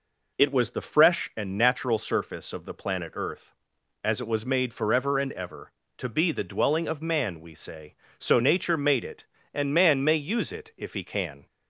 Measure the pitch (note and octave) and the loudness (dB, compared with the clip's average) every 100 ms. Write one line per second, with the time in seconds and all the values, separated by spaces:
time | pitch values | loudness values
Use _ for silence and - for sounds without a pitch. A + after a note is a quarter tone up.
0 | _ _ _ - C#3 C3+ A2+ G#2+ - D3 | _ _ _ 2 4 4 2 -2 0 6
1 | D#3+ F3 - - G2 G2 B2 B2+ B2+ A2 | 6 6 -6 -6 -4 2 2 2 0 0
2 | - A2 - F2 - F#2 E2 - G2+ F#2 | 2 -2 -2 -10 -8 -10 -8 -8 -4 -4
3 | E2 G#2 F2+ D2+ - _ _ _ _ _ | -4 -6 -6 -6 -16 _ _ _ _ _
4 | G#2+ A2 A2+ A2 A2+ C3 B2+ - G#2+ B2 | -2 -2 0 -2 0 -2 -2 -2 0 2
5 | C#3 C#3 C3+ - F2+ D2 D2+ _ _ - | 0 -2 -2 -6 -8 -10 -16 _ _ -10
6 | B2 A2+ F3+ A2+ F#2 G2 B2+ D#3 E3+ D3+ | -4 -2 -2 -2 -4 0 0 0 -2 -4
7 | E3 D#3+ A2 D#2+ E2 D#2 - E2 D2+ _ | -2 -2 -2 -6 -12 -12 -12 -12 -14 _
8 | _ _ - B2+ B2 F3+ - D#3+ C#3+ C3+ | _ _ 2 4 4 2 0 0 2 0
9 | E2 D#2 - _ _ - C#3+ D#3 F3+ C#3 | -2 -12 -18 _ _ -4 0 4 4 4
10 | C#3+ D#3+ C#3+ A#3 B2 E2+ - - G#2 G2+ | 2 0 0 -2 -2 -6 -10 -10 -8 -6
11 | F2+ G#2 E2+ C#2+ - _ | -4 -4 -4 -6 -20 _